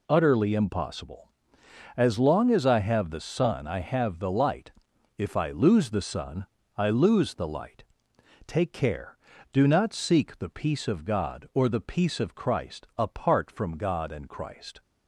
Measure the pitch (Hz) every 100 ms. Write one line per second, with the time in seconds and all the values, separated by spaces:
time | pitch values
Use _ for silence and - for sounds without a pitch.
0 | - 156 160 120 104 107 101 90 - -
1 | 80 - _ _ _ _ - - - -
2 | 123 107 135 180 247 196 131 117 98 113
3 | 87 78 - - 123 67 73 92 82 131
4 | 117 85 95 98 139 - - _ _ _
5 | _ - 101 98 76 76 143 226 127 101
6 | - - 71 92 98 _ _ - 104 117
7 | 185 220 127 - 80 76 - - - _
8 | _ _ _ _ - - - - 123 76
9 | - _ _ - - 135 139 160 220 -
10 | - 165 107 - - - 151 147 - 90
11 | 80 104 78 62 - - 127 110 - -
12 | 175 - 107 - - 101 65 - _ -
13 | 107 - - 139 - - 98 78 101 87
14 | 78 76 71 - 73 - - - _ _